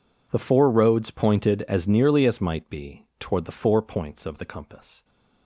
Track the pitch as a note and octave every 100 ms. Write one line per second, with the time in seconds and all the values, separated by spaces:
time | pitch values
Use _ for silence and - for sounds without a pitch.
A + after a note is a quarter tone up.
0 | _ _ _ A#2 - C3 C#3+ A2+ A2 A2+
1 | A2+ - A2 G#2 G#2+ G#2 - G2 F2+ G#2
2 | C#3+ D3 B2+ - F2+ D#2+ _ D#2 C#2+ -
3 | _ _ - F#2 D#2+ - A2+ G#2+ A2 G2+
4 | D2+ - - D2+ - - D2 - - -
5 | _ _ _ _